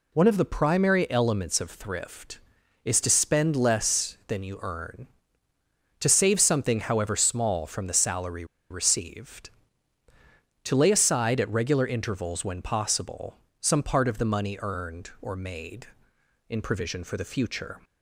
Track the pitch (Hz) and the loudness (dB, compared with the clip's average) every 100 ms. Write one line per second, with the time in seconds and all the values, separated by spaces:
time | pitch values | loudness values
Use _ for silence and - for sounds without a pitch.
0 | _ 151 208 202 160 - 151 180 190 190 | _ 6 6 6 0 2 2 4 4 4
1 | - 123 117 104 82 - 87 - 104 87 | 2 2 2 2 0 -4 -4 -10 -6 -6
2 | - - - - - _ _ _ 113 127 | -8 -16 -16 -18 -18 _ _ _ 0 0
3 | - - - 151 160 143 123 110 - - | 4 2 4 2 4 4 4 2 2 -2
4 | - - - 104 95 98 98 82 82 - | -2 -10 -8 -6 -6 -8 -8 -8 -10 -14
5 | 123 _ _ _ _ _ _ _ _ _ | -18 _ _ _ _ _ _ _ _ _
6 | 147 - 196 208 - 156 127 110 - 110 | 2 4 4 4 4 2 2 -2 0 0
7 | 107 101 - 120 113 90 78 - 92 87 | 0 0 0 0 0 0 -4 -6 -2 0
8 | - 90 90 85 85 _ _ 90 - - | 0 -2 -6 -8 -12 _ _ -2 0 0
9 | 87 - 120 - - _ _ _ _ _ | -4 -16 -18 -20 -20 _ _ _ _ _
10 | _ _ - _ _ _ - 131 165 208 | _ _ -20 _ _ _ 0 4 4 4
11 | - 139 117 123 107 110 123 139 127 123 | 2 2 2 0 0 -2 2 2 2 -2
12 | 104 98 87 85 101 90 - 110 104 - | -4 -4 -6 -6 -6 -8 -4 -2 -2 -4
13 | - - - - _ _ - 156 - 139 | -4 -10 -12 -14 _ _ 0 0 2 2
14 | 120 107 113 104 101 101 104 90 87 82 | 2 0 0 0 -2 -4 -6 -6 -8 -10
15 | 107 - - 95 92 85 82 120 - _ | -16 -12 -10 -8 -8 -10 -12 -14 -18 _
16 | _ _ _ _ _ 113 - 101 85 92 | _ _ _ _ _ -6 -2 -4 -2 -6
17 | 87 95 95 - 117 - - - _ _ | -8 -8 -4 -2 -2 -4 -10 -14 _ _